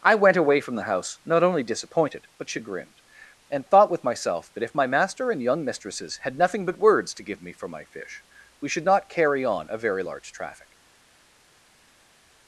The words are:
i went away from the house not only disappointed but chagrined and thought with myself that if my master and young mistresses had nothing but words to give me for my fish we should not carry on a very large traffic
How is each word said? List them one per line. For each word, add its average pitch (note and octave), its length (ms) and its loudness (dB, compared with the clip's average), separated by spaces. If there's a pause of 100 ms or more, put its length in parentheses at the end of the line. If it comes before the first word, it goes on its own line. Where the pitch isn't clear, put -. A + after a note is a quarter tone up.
i G3+ 120 6
went G3 200 6
away C#3+ 260 4
from B2 140 -8
the G#2 140 -6
house F#2+ 360 -4
not E3 180 4
only F3 180 2
disappointed - 640 -4 (120)
but - 100 -12
chagrined G2 540 -10 (480)
and C#3 160 -6
thought G3 240 8
with E3+ 120 -4
myself G#2 520 -4
that G#2 80 -4
if A#2 100 -6
my C3+ 140 2
master F#3 420 0
and E3 140 -4
young C3+ 200 0
mistresses G2+ 600 -10
had C3+ 160 -6
nothing F3+ 260 0
but F3 140 -6
words C#3+ 340 4
to G#2+ 100 -16
give F#2+ 180 -10
me F2 120 -14
for - 140 -12
my D#2+ 160 -12
fish - 400 -16 (360)
we C#3+ 100 -6
should E3 180 -2
not F#3+ 240 2
carry C#3+ 340 2
on F2+ 260 -2
a A2 60 -6
very G2+ 280 -2
large D2+ 320 -10
traffic - 360 -14 (1800)